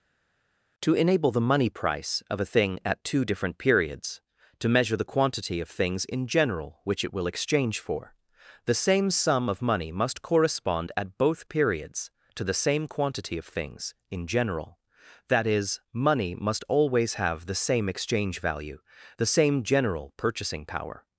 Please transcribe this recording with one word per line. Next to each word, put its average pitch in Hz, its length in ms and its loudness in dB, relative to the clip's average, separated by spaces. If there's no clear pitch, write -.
To 156 140 4
enable 165 360 4
the 117 100 2
money 127 280 4
price - 600 -2
of 104 100 -4
a 98 60 0
thing 98 400 2
at - 180 -2
two 135 220 0
different 98 320 -2
periods 85 640 0
to 117 100 0
measure 117 280 4
the 95 140 -2
quantity 127 500 0
of 80 80 -8
things 92 360 -2
in 127 220 -4
general 117 580 -2
which 98 180 0
it - 100 -6
will 92 140 -2
exchange 123 520 -2
for, - 360 -6
the 120 100 2
same 196 360 2
sum 131 380 2
of 98 120 -2
money 101 300 0
must 107 300 -2
correspond 98 760 0
at 95 200 -6
both 156 320 0
periods 107 600 -2
to 104 100 -4
the 92 80 0
same 147 340 0
quantity 139 500 -4
of 80 80 -8
things - 500 -8
in 87 160 -6
general, 92 520 -2
that 113 200 2
is, 104 340 0
money 120 420 0
must 107 340 -2
always 123 460 2
have 85 320 -2
the 95 80 -4
same 113 340 0
exchange 98 500 -2
value, 76 400 -4
the 113 100 0
same 143 360 4
general 98 540 0
purchasing - 480 -4
power. 78 400 -10